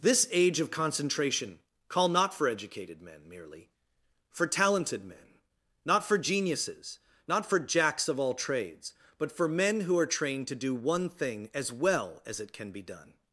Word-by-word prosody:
This 245 +1 +6
age 175 -2 +4
of 160 - -2
concentration 145 - -1 0.3
call, 180 0 +3
not 185 +2 +3
for 190 - 0
educated 100 -5 -7
men 80 -2 -21
merely, 85 -3 -18 0.6
for 175 - 0
talented 180 - +2
men, 90 - -22 0.5
not 210 - +4
for 210 0 +3
geniuses, 200 - -2 0.3
not 215 0 +1
for 195 -3 +2
jacks 155 +1 +2
of 155 -4 -1
all 130 -2 0
trades, - - -5 0.2
but 155 -1 -3
for 170 -1 0
men 195 +7 +2
who 180 -2 +1
are 160 - +3
trained 135 -4 -1
to 140 - -5
do 130 +1 -3
one 160 +9 -1
thing 110 -11 -6
as 135 -4 -4
well 175 +9 0
as - - -7
it - - -12
can 105 -2 -11
be 100 - -12
done. 90 - -17
160 Hz, 175 wpm, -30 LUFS, 125-185 Hz, 0.6 s, This